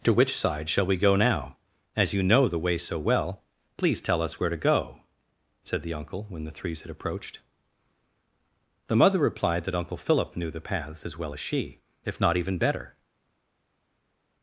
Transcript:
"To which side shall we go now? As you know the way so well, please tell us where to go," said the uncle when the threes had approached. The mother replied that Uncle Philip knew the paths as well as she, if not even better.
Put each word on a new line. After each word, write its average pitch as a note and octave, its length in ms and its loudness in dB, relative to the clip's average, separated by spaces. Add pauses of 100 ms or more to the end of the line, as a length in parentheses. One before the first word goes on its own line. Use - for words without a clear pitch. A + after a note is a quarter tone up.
"To A2+ 100 4
which B2 220 4
side D#2 340 -2
shall G2 160 2
we F#2+ 120 2
go G2 180 4
now? G2 420 0 (380)
As G2 180 2
you G2 100 2
know A2+ 240 6
the F2 100 -2
way E2+ 200 0
so E2 200 -6
well, F2+ 460 -2 (320)
please D#3 240 0
tell E2+ 220 0
us - 180 -4
where F2 100 0
to E2 60 -2
go," E2+ 460 -2 (640)
said D#2+ 180 -4
the E2 120 -6
uncle F2 360 -8
when D#2+ 140 -8
the D#2 80 -8
threes E2 300 -6
had E2 100 -12
approached. - 480 -8 (1500)
The A2+ 80 2
mother F3+ 240 6
replied F2+ 460 0
that F2 100 -2
Uncle F2 220 -4
Philip C3+ 380 0
knew E2+ 160 -4
the D#2+ 100 -8
paths D#2 420 -6
as E2 140 -10
well D2+ 180 -6
as C#2+ 60 -10
she, G#2 400 -4 (260)
if - 160 -4
not F2 160 4
even F2+ 220 -2
better. A#2 380 -2 (1500)